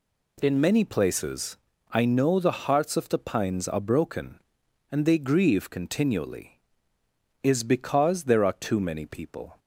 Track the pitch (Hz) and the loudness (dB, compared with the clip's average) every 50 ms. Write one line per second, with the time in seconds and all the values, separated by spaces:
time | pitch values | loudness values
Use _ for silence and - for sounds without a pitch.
0 | _ _ _ _ _ _ _ - - 139 139 135 147 175 214 226 196 - - - | _ _ _ _ _ _ _ -2 0 0 2 2 2 4 4 2 2 2 2 2
1 | 101 90 - - - 71 67 65 - - - _ _ _ _ _ _ _ - 113 | 2 2 0 -2 -6 -6 -8 -8 -10 -12 -12 _ _ _ _ _ _ _ 0 0
2 | 120 120 123 127 135 156 185 190 175 175 - - - - 139 147 156 - - 170 | 2 2 2 2 2 2 2 2 0 0 -2 -2 -2 0 0 0 0 0 -4 -4
3 | - - - 165 _ - - 117 101 92 92 92 90 87 - 101 101 101 117 147 | -2 -2 -4 -4 _ -4 -2 -2 0 0 -2 -4 -4 -4 -4 -4 0 0 0 0
4 | 165 - - 87 69 64 - - _ _ _ _ _ _ _ _ _ _ 139 147 | 0 -2 -6 -10 -10 -10 -16 -20 _ _ _ _ _ _ _ _ _ _ -4 0
5 | 151 160 165 160 139 127 143 185 196 160 107 90 - - - 95 87 - - - | 2 2 2 2 2 0 2 4 4 4 4 2 0 -4 -8 -10 -8 -6 -2 -2
6 | 147 139 113 87 71 64 62 58 52 - _ _ _ _ _ _ _ _ _ _ | 0 0 0 -2 -4 -6 -10 -14 -16 -18 _ _ _ _ _ _ _ _ _ _
7 | _ _ _ _ _ _ _ _ - 135 135 120 113 113 127 120 - - - 143 | _ _ _ _ _ _ _ _ 0 0 0 0 0 0 -2 -2 0 -2 0 2
8 | 147 165 190 180 151 127 117 110 101 95 - _ - - 113 104 95 87 80 78 | 2 2 0 -2 2 2 4 4 4 2 0 _ -4 -2 0 0 0 -2 -4 -6
9 | 76 - - - 80 - - 65 57 - - _ _ | -10 -12 -10 -12 -12 -12 -12 -14 -14 -14 -18 _ _